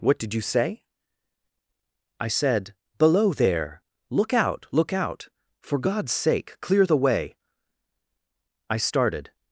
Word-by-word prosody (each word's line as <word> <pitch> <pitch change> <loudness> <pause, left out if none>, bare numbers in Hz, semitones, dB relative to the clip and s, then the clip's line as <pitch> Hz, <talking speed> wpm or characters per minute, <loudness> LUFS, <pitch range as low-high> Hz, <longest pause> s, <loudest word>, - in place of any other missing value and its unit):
"What 140 - +3
did 110 -1 -6
you 115 - -1
say?" - - -1 1.4
"I 115 - -3
said, 110 -4 0 0.3
'Below 180 +6 +5
there! 80 - 0 0.3
Look - - 0
out! - - +1
Look 160 +7 +1
out! 190 -1 -4 0.3
For 145 - -3
God's 190 - -2
sake, 160 - 0
clear 195 +1 +3
the 160 -4 +4
way!'" 135 -3 0 1.4
I - - 0
started. - - -1
140 Hz, 125 wpm, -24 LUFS, 110-180 Hz, 1.4 s, Below